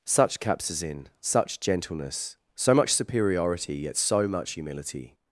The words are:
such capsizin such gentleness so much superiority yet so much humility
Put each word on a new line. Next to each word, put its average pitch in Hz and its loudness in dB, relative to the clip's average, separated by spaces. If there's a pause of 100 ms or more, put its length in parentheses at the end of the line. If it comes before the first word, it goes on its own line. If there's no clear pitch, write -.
such - 4
capsizin 78 -4 (120)
such - 0
gentleness 82 -4 (180)
so - 4
much 143 4
superiority 90 0
yet 71 -4
so 104 2
much 90 -4
humility 71 -8 (140)